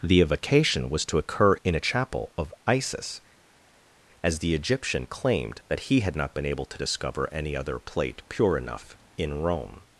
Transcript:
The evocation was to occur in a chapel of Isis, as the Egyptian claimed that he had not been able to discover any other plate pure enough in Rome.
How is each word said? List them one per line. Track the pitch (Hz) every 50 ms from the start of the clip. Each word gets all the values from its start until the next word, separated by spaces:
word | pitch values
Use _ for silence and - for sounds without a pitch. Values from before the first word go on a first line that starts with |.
| -
The | 85 90 87
evocation | 87 73 73 - - - 139 147 156 - - 69 64 65
was | 73 78 -
to | - - 78
occur | - - - - 107 101 - - _
in | 92 82
a |
chapel | 76 - - - 123 131 - - 62 55 - _
of | - 78 76 - _ _
Isis, | - 120 135 131 - - - - - - - _ _ _ _ _ _ _ _ _ _ _ _ _ _ _ _ _ _ - _ -
as | 87 82 78
the | 87 85 80
Egyptian | 78 76 - 127 - - - - 71 64
claimed | - - - - 131 113 80 58 55 55 - - _
that | 76 -
he | - - 135 131
had | 101 92 71
not | 73 71 69 -
been | 71 73
able | 71 71 67 67
to | - -
discover | - 73 - - - - 65 - 69 67 67 73
any | 78 76 76 71
other | 67 69 69 65 60
plate | _ - - - 73 64 - - - _
pure | - - 120 95 80
enough | 67 62 60 57 52 - - - _ _ _ _
in | - 85 73 73 73
Rome. | 80 87 87 78 58 50 - 82 - _ _